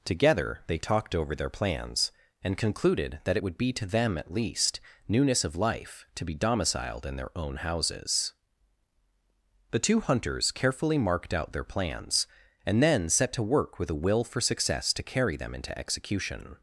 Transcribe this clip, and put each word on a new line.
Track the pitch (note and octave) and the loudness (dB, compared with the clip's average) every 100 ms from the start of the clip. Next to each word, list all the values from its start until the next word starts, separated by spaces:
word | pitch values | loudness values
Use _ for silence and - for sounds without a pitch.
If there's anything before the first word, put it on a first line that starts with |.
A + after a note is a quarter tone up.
Together | - F2 C#3+ A2 A#1+ A#1 - | -4 4 4 4 0 -6 -4
they | E2 | -2
talked | - G#2+ - | 2 0 2
over | E2+ D2 | -2 0
their | D2 C#2 | -2 -4
plans, | - G2+ C#2 A#1+ A#1+ - _ _ _ | 0 0 0 -2 -2 -2 _ _ _
and | F#2 G2 | -2 2
concluded | A2 - F3 F3 C#2 D#2 | 0 4 2 4 -2 -2
that | - | 0
it | F#2 | 0
would | F#2 E2 | 0 0
be | B2+ | -2
to | B2 | -2
them, | F#2+ A2+ A#2 E2 | 0 2 2 0
at | - | -2
least, | F#2 G#2 - - - - - - | -2 -2 0 0 -2 -18 -18 0
newness | G#2+ C#3 B2 | 4 4 4
of | A#2 D#2+ | 0 0
life | A2 D2+ - - - | 0 0 -8 -18 -16
to | - | -8
be | E2 | -6
domiciled | D2+ G#2+ A#2 E2+ - B1 A1 | 0 2 2 0 -2 -6 -6
in | - C2+ | -6 -6
their | B1+ - | -6 -6
own | D2 B1+ | -6 -4
houses. | E2 E2+ - G1+ - - - _ _ _ _ _ _ _ _ _ _ _ _ _ _ | -2 -2 -2 -4 -4 -2 -2 _ _ _ _ _ _ _ _ _ _ _ _ _ _
The | A#2 | -2
two | - A3 | 2 2
hunters | - B2+ D2 C2 - | 2 0 0 0 0
carefully | - C3 C3+ D#3 D#3 | 2 0 2 0 2
marked | G2 F2 - | 2 0 0
out | E2+ C2+ | -2 -2
their | D2+ | -6
plans, | - G2 F2 B1 - - - - _ _ | -4 -2 -2 -4 -2 -2 -2 -10 _ _
and | - G#2+ | 0 4
then | D#3 C3+ D#2+ | 6 4 2
set | - B2+ | 2 2
to | - | 0
work | G#2 C#3 E2 - | 2 2 2 -4
with | F2 | -2
a | |
will | D2+ F2 A2 | 0 2 2
for | A#2+ B2 | 0 -2
success | - A2+ - C#2+ - | -2 0 0 0 -2
to | - | -4
carry | - C3 A#2+ | -2 0 0
them | C#2+ A#1 | -2 -6
into | B1+ - - | -8 -8 -8
execution. | - - - G2 - - - - | -6 -6 -2 -4 -2 -8 -12 -18